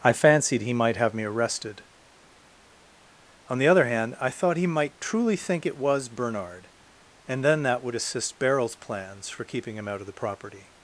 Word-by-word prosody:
I 120 - +7
fancied 145 -2 +5
he 120 +3 -2
might 115 -1 +2
have 115 -2 +2
me 110 -1 -4
arrested. 115 +2 -3 1.6
On 125 - -3
the 140 +4 +5
other 185 +1 +8
hand, 115 0 -1
I 130 -1 0
thought 175 +4 0
he 180 +2 +1
might 150 -4 -1
truly 225 -2 +1
think 180 -3 -3
it - - -2
was 140 -1 0
Bernard, 105 -7 -7 0.6
and 130 +1 -4
then 150 0 +4
that 125 -1 +1
would 120 -2 -6
assist - - -3
Beryl's 130 -3 +1
plans 95 0 -10
for - - -9
keeping 120 -3 -8
him 105 -1 -9
out 100 -1 -6
of 100 - -13
the 100 - -14
property. 100 -1 -9
120 Hz, 190 wpm, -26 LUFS, 110-140 Hz, 1.6 s, other